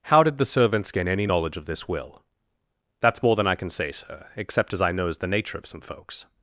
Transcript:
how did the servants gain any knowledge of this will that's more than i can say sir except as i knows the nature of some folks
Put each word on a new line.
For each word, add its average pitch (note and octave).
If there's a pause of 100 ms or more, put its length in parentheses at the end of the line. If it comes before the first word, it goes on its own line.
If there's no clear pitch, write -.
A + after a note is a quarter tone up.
how D#3
did D3
the C3+
servants A2
gain F2+
any G2
knowledge E2+
of D#2
this D#2+
will D2 (760)
that's -
more A#2
than G#2
i F#2
can F#2
say D#2
sir - (100)
except -
as F#2
i F2+
knows F2+
the F#2
nature G#2
of -
some -
folks - (180)